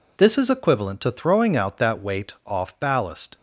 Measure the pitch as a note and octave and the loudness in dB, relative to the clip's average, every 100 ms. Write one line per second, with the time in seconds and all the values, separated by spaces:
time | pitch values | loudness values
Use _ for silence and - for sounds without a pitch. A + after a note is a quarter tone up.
0 | _ - G#3 C#4 B3+ C4 - A#2+ G2 G2 | _ 2 4 4 0 0 2 0 -2 -4
1 | B2+ - D#3+ G#3 A#3 C#3 G2 - A2+ A2 | -4 -2 0 2 2 0 -2 0 -2 0
2 | G2+ G2 G2+ - - G2 F#2 _ C#3+ C3 | -4 -6 -6 -16 -6 -6 -6 _ -2 -2
3 | F#2+ D#2 - - | -4 -10 -16 -18